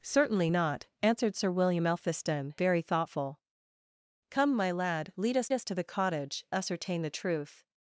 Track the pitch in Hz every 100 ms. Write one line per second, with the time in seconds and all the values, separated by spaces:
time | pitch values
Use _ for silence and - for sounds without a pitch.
0 | - 277 - 208 165 175 160 143 - _
1 | 214 233 220 - 196 180 185 175 165 170
2 | - 160 - 151 139 - 185 175 - 165
3 | 165 151 139 143 _ _ _ _ _ _
4 | _ _ _ 269 285 240 185 175 180 160
5 | 156 - 220 254 240 262 - 185 170 -
6 | 190 156 139 - - 190 - 175 - 170
7 | 160 - 185 160 147 - _ _